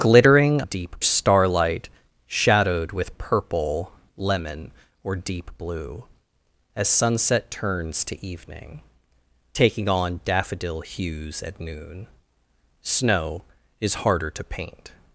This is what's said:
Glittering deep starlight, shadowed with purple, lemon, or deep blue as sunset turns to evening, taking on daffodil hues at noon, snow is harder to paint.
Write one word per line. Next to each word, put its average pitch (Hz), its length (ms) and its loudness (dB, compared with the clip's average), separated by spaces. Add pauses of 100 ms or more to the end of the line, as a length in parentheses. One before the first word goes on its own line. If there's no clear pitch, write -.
Glittering 135 600 8
deep - 380 -8
starlight, 90 880 2 (400)
shadowed 95 640 2
with 92 260 -6
purple, 80 760 -2 (240)
lemon, 82 560 -4 (320)
or 98 100 -2
deep 90 420 -8
blue 85 460 -8 (720)
as - 140 -6
sunset 117 600 0
turns 87 540 -4
to - 240 -8
evening, 82 540 -14 (720)
taking 110 340 2
on 90 380 0
daffodil 90 560 -2
hues 78 600 -8
at - 200 -12
noon, 82 460 -12 (720)
snow 87 640 0 (340)
is - 240 -4
harder 82 260 2
to - 140 -10
paint. - 480 -12 (240)